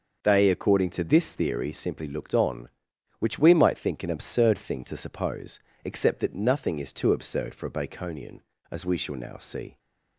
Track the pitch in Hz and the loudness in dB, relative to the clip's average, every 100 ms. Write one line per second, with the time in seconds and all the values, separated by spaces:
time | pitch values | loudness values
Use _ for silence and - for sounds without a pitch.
0 | _ _ 104 101 101 92 - 98 92 - | _ _ 2 6 6 4 4 4 2 -2
1 | 82 156 - - 78 60 67 76 90 78 | 2 2 2 -2 -2 -2 -4 -4 -6 -6
2 | 78 71 - 117 92 58 60 _ _ _ | -6 -8 -2 0 0 -2 -14 _ _ _
3 | _ _ 113 - 160 175 113 - 95 78 | _ _ -4 4 6 8 6 4 -4 -4
4 | 87 80 - - 117 101 - 67 64 76 | -4 -4 -2 2 2 2 -4 -8 -6 -8
5 | - - 87 52 50 - _ _ 113 - | -8 -4 -4 -4 -10 -16 _ _ -8 2
6 | 131 - 110 90 110 143 - 76 69 - | 2 2 -4 0 0 0 -2 -4 -6 -2
7 | 120 71 - 71 58 - 73 71 71 - | 0 0 0 -4 -4 -8 -8 -6 -8 -8
8 | 90 80 52 52 _ _ _ 82 85 90 | -8 -8 -12 -16 _ _ _ -8 -2 -2
9 | - 69 57 50 - - 53 _ _ _ | -2 -6 -10 -10 -8 -8 -10 _ _ _
10 | _ | _